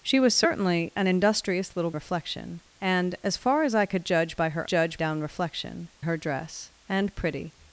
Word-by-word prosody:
She 265 Hz, -, +4 dB
was 250 Hz, -4 st, +6 dB
certainly 180 Hz, -, +3 dB
an 200 Hz, -2 st, +2 dB
industrious 190 Hz, 0 st, +2 dB
little 170 Hz, -1 st, -1 dB
reflection, 170 Hz, +2 st, -6 dB, 0.2 s
and, 180 Hz, -1 st, +1 dB
as 200 Hz, -3 st, 0 dB
far 275 Hz, +5 st, +2 dB
as 270 Hz, -7 st, +1 dB
I 205 Hz, -1 st, +5 dB
could 190 Hz, -2 st, -3 dB
judge 165 Hz, -2 st, +1 dB
by 165 Hz, -1 st, +1 dB
her 165 Hz, 0 st, -5 dB
judge 165 Hz, -2 st, +1 dB
down 155 Hz, -1 st, -1 dB
reflection, 170 Hz, +2 st, -6 dB
her 165 Hz, +1 st, -1 dB
dress 155 Hz, 0 st, -6 dB, 0.2 s
and 195 Hz, 0 st, 0 dB
pretty. 155 Hz, -2 st, -5 dB
175 Hz, 180 wpm, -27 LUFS, 165-195 Hz, 0.2 s, was